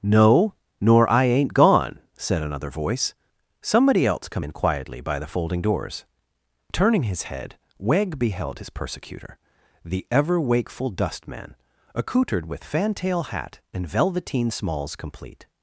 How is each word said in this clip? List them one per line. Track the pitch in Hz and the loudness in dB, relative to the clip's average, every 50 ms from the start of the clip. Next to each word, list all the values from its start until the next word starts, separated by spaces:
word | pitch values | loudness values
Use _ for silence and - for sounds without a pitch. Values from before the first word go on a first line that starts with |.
| - | 2
'No, | 101 107 110 110 110 117 156 208 214 _ _ _ _ _ _ | 4 6 8 8 8 8 6 4 0 _ _ _ _ _ _
nor | 98 110 117 117 117 - | 4 6 6 6 6 6
I | 113 127 131 | 4 2 4
ain't | 127 120 135 147 - - | 4 2 2 0 2 6
gone,' | - 147 185 180 98 67 55 - - _ _ _ | 6 6 8 6 4 2 -2 -8 -14 _ _ _
said | - - - 98 80 | -12 -4 -2 -2 0
another | 78 76 73 69 69 71 | 0 -4 -4 -6 -6 -8
voice. | 69 76 76 80 117 139 - - _ _ _ _ _ _ _ _ _ _ | -6 -4 -4 -2 -2 -2 -4 -6 _ _ _ _ _ _ _ _ _ _
Somebody | - - - 233 269 277 254 196 139 | -6 0 2 4 4 4 4 4 2
else | 104 87 - - | 2 0 -2 -6
come | - - - | -8 -6 -6
in | 82 76 | -6 -6
quietly | - - - 85 76 71 64 64 60 62 | -4 0 0 0 0 -2 -6 -10 -12 -10
by | 65 73 73 71 | -6 -4 -4 -4
the | 76 | -4
folding | - - 92 82 80 87 87 | -4 -4 -4 -2 -2 -2 0
doors. | 87 107 101 67 50 - - - - _ _ _ _ _ _ _ _ _ _ _ _ _ | 0 0 0 0 -4 -8 -12 -14 -16 _ _ _ _ _ _ _ _ _ _ _ _ _
Turning | - - 185 226 233 185 127 | 0 2 2 4 4 2 0
his | 104 92 - - | -2 -4 -6 -8
head, | - 71 65 57 - - _ _ _ _ | -8 -8 -8 -10 -10 -14 _ _ _ _
Wegg | _ 95 107 143 190 214 190 160 | _ 0 0 2 2 0 -2 -2
beheld | 131 123 113 92 87 80 69 67 | -2 -2 -2 0 -2 -6 -6 -6
his | - - - | -10 -14 -14
persecutor, | _ - - - - - - - - - - - - _ _ _ _ _ _ _ _ _ _ | _ -8 -8 -8 -8 -12 -14 -14 -14 -14 -14 -18 -20 _ _ _ _ _ _ _ _ _ _
the | 85 87 92 - _ | -4 -4 -4 -4 _
ever | 120 135 147 160 180 175 | 0 0 2 2 0 0
wakeful | 151 120 120 123 117 - - - 127 127 | 2 2 2 0 0 -4 -8 -6 -6 -6
dustman, | 95 - 101 78 - - - - 127 120 - - - _ _ _ _ _ _ _ _ | -2 -2 -2 -2 -2 -8 -12 -12 -12 -12 -12 -14 -18 _ _ _ _ _ _ _ _
accoutred | - - - - 247 262 - 113 90 80 | -6 -6 0 0 0 0 2 0 -2 -2
with | 80 76 - | -4 -8 -10
fantail | - - - 160 196 220 202 - - 185 185 175 | -8 -4 -2 -2 0 -2 -2 -2 -2 -2 -2 -2
hat | 147 - - 80 60 - - - _ _ | -4 -4 -6 -8 -8 -8 -14 -20 _ _
and | - 95 90 | -6 -6 -6
velveteen | 76 78 107 147 190 175 175 - - - 127 120 117 | -2 0 0 0 0 0 -4 -4 -2 -2 0 0 0
smalls | - - 104 90 80 73 71 71 - | -2 -2 -2 -2 -2 -2 -4 -6 -8
complete. | - - 76 - - - - 71 _ - _ _ _ | -10 -10 -12 -10 -12 -14 -16 -16 _ -20 _ _ _